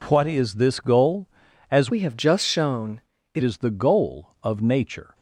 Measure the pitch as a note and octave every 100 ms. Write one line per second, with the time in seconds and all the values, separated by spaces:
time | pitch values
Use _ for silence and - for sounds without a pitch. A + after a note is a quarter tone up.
0 | - D3 D3+ D3 A#2 G2+ C3 - - A#2+
1 | C#3 G3 F#3+ _ _ _ _ C#3 B2+ A#3
2 | F3 A2+ D3+ F#3+ - - D3 B2 A2 A2
3 | _ _ _ B2 B2 A2 B2 G2+ C3+ G3+
4 | G2 C2+ - _ - G#2+ A2+ C3+ A#2 -
5 | - _